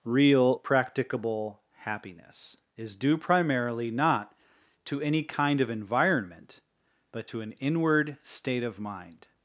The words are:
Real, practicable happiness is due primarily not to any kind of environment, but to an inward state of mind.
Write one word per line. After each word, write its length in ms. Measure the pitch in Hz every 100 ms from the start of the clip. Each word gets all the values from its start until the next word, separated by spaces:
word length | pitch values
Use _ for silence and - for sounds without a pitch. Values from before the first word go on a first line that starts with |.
Real, 520 | 117 127 143 139 127
practicable 1080 | 127 - 135 123 - 120 123 113 110 107 101 _ _
happiness 800 | - 104 101 85 - - - - _ -
is 180 | 113
due 220 | 98 135 160
primarily 760 | - 180 165 131 120 117 117
not 420 | 117 160 120 104 _ _ _ _ _
to 160 | - 143
any 220 | 147 156
kind 380 | 156 - 143 143
of 80 | 117
environment, 920 | 113 101 120 175 151 92 85 - - _ _ _ _ _
but 160 | 117 -
to 160 | 117
an 120 | 107 -
inward 580 | 135 165 160 151 151 139
state 420 | - - - 123
of 160 | 120 98
mind. 460 | 104 95 87 82 - _